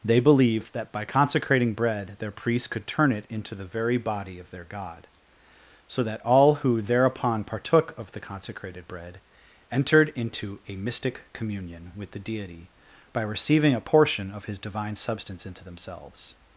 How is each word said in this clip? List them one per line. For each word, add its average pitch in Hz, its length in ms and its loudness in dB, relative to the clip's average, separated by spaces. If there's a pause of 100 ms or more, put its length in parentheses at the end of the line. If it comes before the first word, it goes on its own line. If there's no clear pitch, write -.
They 113 160 6
believed 123 540 4
that 110 180 -8
by 107 140 -6
consecrating 135 680 2
bread 104 460 -2
their 107 120 -6
priests 120 360 -2
could - 200 -8
turn 147 240 2
it 107 180 -4
into 110 240 -8
the 98 120 -10
very 113 320 0
body 101 420 -6
of 87 100 -18
their 87 160 -14
god, 85 420 -12 (800)
so - 160 -4
that 110 220 -6
all 139 300 8
who 123 260 0
thereupon 120 640 2
partook - 540 2
of 107 140 -12
the - 80 -14
consecrated 95 680 -12
bread 90 320 -14 (520)
entered 151 440 4
into 107 520 -6
a 98 80 -10
mystic - 460 -4 (120)
communion 90 600 -8
with 101 160 -12
the 107 80 -10
deity 95 500 -10 (420)
by 117 100 0
receiving 147 520 4
a 113 60 0
portion 143 500 4
of 101 140 -12
his 101 140 -6
divine 107 380 -6
substance 107 480 -6
into 90 200 -14
themselves. 87 720 -12 (200)